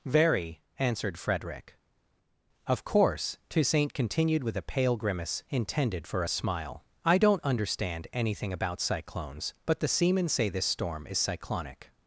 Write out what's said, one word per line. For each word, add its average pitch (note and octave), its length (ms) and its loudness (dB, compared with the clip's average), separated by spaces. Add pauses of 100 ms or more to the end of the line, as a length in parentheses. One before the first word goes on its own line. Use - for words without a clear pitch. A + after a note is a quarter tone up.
"Very," B2 560 2 (180)
answered A2+ 400 0
Frederick. E2 580 -2 (880)
"Of B2+ 180 0
course," - 540 2 (120)
Toussaint D3 440 2
continued D#3 500 2
with G#2+ 140 -2
a F#2 40 -2
pale B2+ 360 0
grimace F#2 520 -2
intended A#2 580 0
for F2+ 180 0
a E2+ 60 0
smile, E2 560 -4 (200)
"I F3 140 6
don't G#3 260 4
understand G2+ 680 -2
anything G#2+ 400 -2
about F2 280 -2
cyclones, D#2 760 -4 (120)
but D#3+ 140 0
the D3+ 80 0
seamen F3+ 400 2
say A2 220 0
this F#2 160 -2
storm E2 400 -4
is G2 120 -4
cyclonic." - 720 -4 (160)